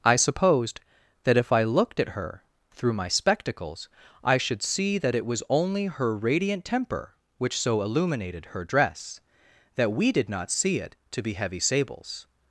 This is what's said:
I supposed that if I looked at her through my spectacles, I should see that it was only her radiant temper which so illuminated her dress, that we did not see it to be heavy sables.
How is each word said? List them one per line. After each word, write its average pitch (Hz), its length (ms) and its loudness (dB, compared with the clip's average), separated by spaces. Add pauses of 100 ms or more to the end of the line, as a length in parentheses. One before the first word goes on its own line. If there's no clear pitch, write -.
I 120 120 6
supposed 131 640 2 (440)
that 123 140 6
if 120 140 2
I 117 120 6
looked 127 360 0
at 135 100 -2
her - 340 -10 (300)
through 120 200 0
my 92 140 -4
spectacles, - 840 -2 (340)
I 131 140 4
should 117 260 -2
see 202 340 0
that 123 180 0
it 113 100 -2
was 117 240 -4
only 190 360 0
her 131 300 -2
radiant 175 500 -2
temper - 480 -4 (240)
which 123 220 -2
so 113 220 0
illuminated 107 680 -2
her 90 180 -8
dress, 127 540 0 (560)
that 117 160 2
we 220 200 2
did 131 180 0
not 92 220 -6
see 185 280 0
it - 160 -10 (160)
to - 100 -4
be 110 120 -4
heavy 92 260 -6
sables. - 680 -4 (240)